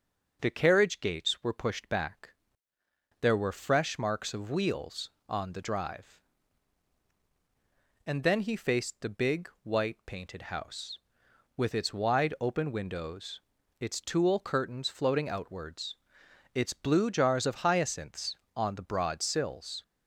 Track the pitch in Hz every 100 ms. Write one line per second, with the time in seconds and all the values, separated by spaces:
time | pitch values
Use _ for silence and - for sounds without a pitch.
0 | _ _ _ _ 120 - 160 185 208 -
1 | 101 80 - - 117 - 117 - - 104
2 | 76 - - _ _ _ _ _ _ _
3 | _ _ 120 107 101 - - 139 160 -
4 | 107 107 - 104 104 156 196 78 - -
5 | - _ - 104 95 92 - 104 82 -
6 | - - _ _ _ _ _ _ _ _
7 | _ _ _ _ _ _ _ _ _ _
8 | - 143 160 208 208 226 - 123 - _
9 | - 104 127 160 175 _ 110 110 110 -
10 | - 95 90 90 - 87 - - - -
11 | _ _ _ _ _ - 120 110 - 101
12 | 110 127 151 156 120 156 156 110 98 87
13 | 80 95 - - _ _ _ _ 117 -
14 | - 170 175 196 - 135 127 123 131 -
15 | 135 143 151 98 - 92 78 80 - -
16 | _ _ - - _ 131 120 - 135 160
17 | 226 180 131 131 131 - 175 180 151 -
18 | 78 - - - _ - 107 98 92 98
19 | 85 80 - 156 113 67 - - _ _